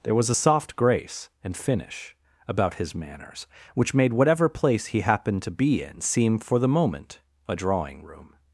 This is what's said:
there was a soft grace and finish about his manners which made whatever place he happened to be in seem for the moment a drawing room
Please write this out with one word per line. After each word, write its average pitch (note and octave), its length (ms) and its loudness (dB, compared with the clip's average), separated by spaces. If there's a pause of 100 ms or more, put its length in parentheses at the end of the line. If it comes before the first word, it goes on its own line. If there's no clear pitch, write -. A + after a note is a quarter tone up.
there A2 120 0
was A#2 160 2
a A#2+ 40 2
soft - 440 2
grace - 520 0 (140)
and F#2+ 140 -6
finish - 580 -4 (320)
about G2+ 280 0
his E2+ 200 -6
manners D2 520 -12 (280)
which B2 180 0
made C3 200 4
whatever D#3 340 4
place B2+ 400 0
he A2 140 0
happened G2+ 420 0
to G#2+ 80 -8
be A2+ 320 0
in D2 160 -14
seem A2+ 400 2
for - 180 0
the C3 120 2
moment C3 500 -2 (300)
a F2 60 -2
drawing D#2 480 -2
room D2+ 340 -20 (160)